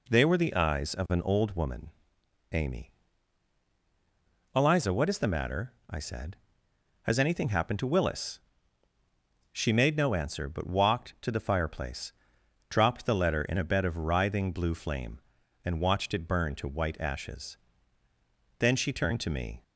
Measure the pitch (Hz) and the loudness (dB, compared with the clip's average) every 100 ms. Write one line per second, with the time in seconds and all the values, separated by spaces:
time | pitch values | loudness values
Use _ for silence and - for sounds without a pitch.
0 | - 117 151 180 170 - 80 71 73 - | 4 4 6 4 2 2 2 2 -2 -4
1 | 92 90 - 101 110 92 73 60 62 _ | 0 0 2 2 2 0 -2 -4 -12 _
2 | _ _ _ _ _ 82 71 60 - _ | _ _ _ _ _ -2 -2 -4 -12 _
3 | _ _ _ _ _ _ _ _ _ _ | _ _ _ _ _ _ _ _ _ _
4 | _ _ _ _ _ 131 147 175 101 92 | _ _ _ _ _ 2 4 4 2 2
5 | 165 196 107 80 64 69 123 _ - 78 | 0 0 0 0 -2 -6 -8 _ -10 -8
6 | - 62 78 - _ _ _ _ _ _ | -8 -10 -10 -12 _ _ _ _ _ _
7 | - 117 143 175 147 92 80 104 127 180 | -2 0 0 0 0 0 0 -2 0 2
8 | 127 - - - _ _ _ _ _ _ | 0 -4 -10 -14 _ _ _ _ _ _
9 | _ _ _ _ _ - - 113 143 151 | _ _ _ _ _ -2 2 4 4 2
10 | 143 92 76 - 69 82 - 92 101 120 | 0 0 -2 -6 -6 -6 -2 2 4 2
11 | - _ - 110 - 95 80 - 64 62 | -4 _ -4 -4 0 0 0 -4 -10 -10
12 | - _ _ _ _ _ _ - 113 - | -14 _ _ _ _ _ _ 4 4 2
13 | - 104 87 78 - 90 80 95 92 85 | -2 2 2 2 0 -2 2 0 0 -2
14 | 78 87 98 101 95 87 85 82 - 69 | 0 2 2 0 -2 0 -2 -2 -4 -4
15 | 58 57 _ _ _ _ 92 82 90 98 | -6 -12 _ _ _ _ -4 0 2 0
16 | - 101 82 90 80 69 71 73 80 78 | -2 -6 -2 0 0 -4 -6 -2 -4 -2
17 | 76 69 - 67 - - _ _ _ _ | -4 -4 -10 -12 -14 -18 _ _ _ _
18 | _ _ _ _ _ _ 117 127 - - | _ _ _ _ _ _ 2 4 0 0
19 | 82 80 - 71 58 57 _ | -2 0 -2 -4 -4 -10 _